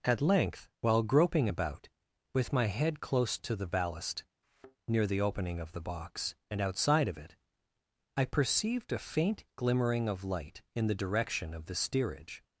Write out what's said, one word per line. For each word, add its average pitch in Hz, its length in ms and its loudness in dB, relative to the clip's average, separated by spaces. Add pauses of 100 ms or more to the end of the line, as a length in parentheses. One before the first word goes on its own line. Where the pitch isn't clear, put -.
At 120 180 0
length, 147 460 2 (120)
while 113 240 4
groping 139 440 4
about, 85 440 -2 (420)
with 127 220 0
my 123 140 2
head 147 340 -2
close 123 380 0
to - 140 -4
the 95 140 -2
ballast, 87 560 -4 (640)
near 113 180 2
the 98 160 0
opening 92 380 0
of 82 140 -8
the 87 80 -6
box, 82 560 -8 (120)
and 101 120 -4
outside 120 480 2
of 87 100 -6
it, 76 160 -14 (840)
I 135 100 2
perceived 214 680 0
a 113 60 -2
faint 190 460 -2 (120)
glimmering 120 520 2
of 95 160 -2
light 87 380 -4 (120)
in 113 120 2
the 107 80 4
direction 95 580 -2
of 80 140 -8
the 90 80 -8
steerage. - 680 -4 (160)